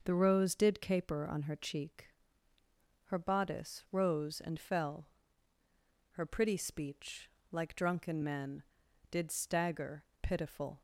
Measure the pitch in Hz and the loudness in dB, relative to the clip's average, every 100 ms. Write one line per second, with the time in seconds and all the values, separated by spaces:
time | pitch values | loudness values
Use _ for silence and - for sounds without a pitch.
0 | - 175 190 190 190 - 214 190 - 185 | 2 6 8 8 4 6 4 4 0 0
1 | - 147 151 151 147 151 - 156 151 - | 0 -4 -2 -2 -4 -6 -6 -6 -6 -12
2 | - _ _ _ _ _ _ _ _ _ | -20 _ _ _ _ _ _ _ _ _
3 | _ 185 175 196 180 - - - - 190 | _ -4 2 2 2 -4 -8 -14 -4 2
4 | 185 151 151 - - 160 - 180 147 156 | 4 2 -2 -6 -6 -8 -2 0 0 -6
5 | 151 _ _ _ _ _ _ _ _ _ | -16 _ _ _ _ _ _ _ _ _
6 | _ - 160 - 220 190 - - 143 - | _ -6 -4 2 2 2 -4 -6 -8 -8
7 | - - - _ _ 165 160 - 175 175 | -14 -14 -18 _ _ -4 -4 0 0 0
8 | - 160 147 143 139 143 - _ _ _ | -2 -2 -2 -2 -6 -10 -14 _ _ _
9 | _ 170 165 - - 170 175 156 139 151 | _ -4 -2 -6 0 0 2 -2 -6 -8
10 | _ _ - 175 156 - 139 147 | _ _ -2 -2 -4 -6 -8 -6